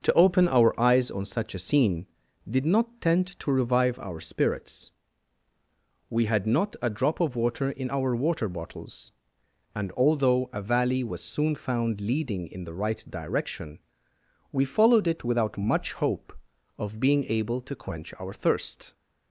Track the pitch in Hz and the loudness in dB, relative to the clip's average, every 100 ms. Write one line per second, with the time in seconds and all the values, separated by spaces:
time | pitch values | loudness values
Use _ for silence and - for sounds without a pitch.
0 | - - 185 180 180 127 113 - 123 127 | 4 4 6 4 4 6 4 4 4 4
1 | 123 101 98 - 107 92 - 147 113 82 | 2 -4 -4 -4 -4 -6 0 2 2 0
2 | - _ _ _ - 127 139 208 233 _ | -6 _ _ _ -4 -2 2 0 0 _
3 | 165 175 180 - - 135 120 127 127 120 | 0 2 0 -4 0 0 2 2 2 -2
4 | 98 82 - - 131 71 - - - _ | -6 -8 -8 0 0 0 -6 -10 -10 _
5 | _ _ _ _ _ _ _ _ _ _ | _ _ _ _ _ _ _ _ _ _
6 | _ 117 110 110 101 131 202 - 120 104 | _ 0 2 2 2 2 0 -2 -4 0
7 | 135 - 160 120 117 - 135 - 127 139 | -2 2 -2 2 -2 0 -4 -2 -4 -2
8 | 131 120 147 160 101 87 80 82 87 - | 0 0 0 0 -2 -4 -6 -8 -10 -12
9 | - _ _ _ _ _ _ 110 101 - | -14 _ _ _ _ _ _ -6 -4 2
10 | 139 151 131 127 127 113 101 120 123 127 | 2 4 2 2 0 -6 0 2 2 0
11 | 120 87 - - 156 147 - 120 117 104 | -2 -6 -6 -2 0 -2 -2 0 0 0
12 | 101 147 139 98 85 90 85 85 107 110 | 0 -2 -2 -4 -4 -6 -8 -4 -2 -2
13 | - 92 78 123 - - 78 76 _ _ | -6 -8 -2 -2 -4 -8 -8 -10 _ _
14 | _ _ _ _ _ 135 135 - 226 240 | _ _ _ _ _ -2 0 4 6 6
15 | 170 160 120 117 110 - 104 165 - - | 2 -2 0 2 0 0 0 0 -2 -2
16 | 143 95 - - _ _ _ - 104 110 | 0 0 -6 -18 _ _ _ -8 -6 0
17 | 131 143 - 113 110 127 127 135 - 80 | 2 2 2 -2 0 -4 -4 -8 -6 -6
18 | - - 92 - 170 90 - - - _ | -8 -8 -8 -2 0 0 -2 -10 -14 _
19 | _ _ _ | _ _ _